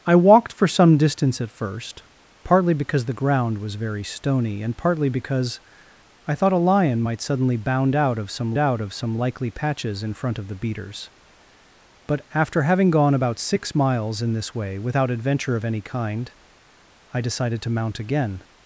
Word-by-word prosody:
I 170 - +6
walked 205 +7 +8
for 200 - +2
some 165 -2 +7
distance 145 -3 +2
at 115 -3 -6
first, 110 0 -9 0.4
partly 180 -1 +4
because 145 -3 -1
the 135 - -3
ground 125 -3 0
was 105 0 -7
very 105 -1 -6
stony 115 -2 -2
and 120 +1 -4
partly 160 -3 0
because 130 -1 -3 0.7
I 150 - 0
thought 195 +6 +2
a 175 -1 +3
lion 175 -12 +3
might 115 -2 -3
suddenly 130 -4 0
bound 130 +5 0
out 135 -6 +2
of 100 -3 -7
some 115 -2 -4
out 135 -6 +1
of 100 -3 -7
some 115 -1 -4
likely 125 0 -3
patches 120 -9 -5
in 110 -1 -5
front 120 +2 -5
of 100 -3 -9
the 105 - -9
beaters; 105 0 -8 1.0
but 150 -1 -2
after 160 +1 +1
having 185 +4 +4
gone 145 -3 +4
about 125 -4 -1
six 200 - -2
miles 120 -6 0
in 115 -1 -1
this 110 -2 -5
way 100 -5 -6
without 125 +4 0
adventure 125 +1 -1
of 115 - -5
any 110 -2 -3
kind, 115 +1 -6 0.8
I 125 - -2
decided 120 -1 -2
to 115 - -5
mount 115 0 -3
again. 110 -5 -3
125 Hz, 185 wpm, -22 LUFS, 110-145 Hz, 1.0 s, walked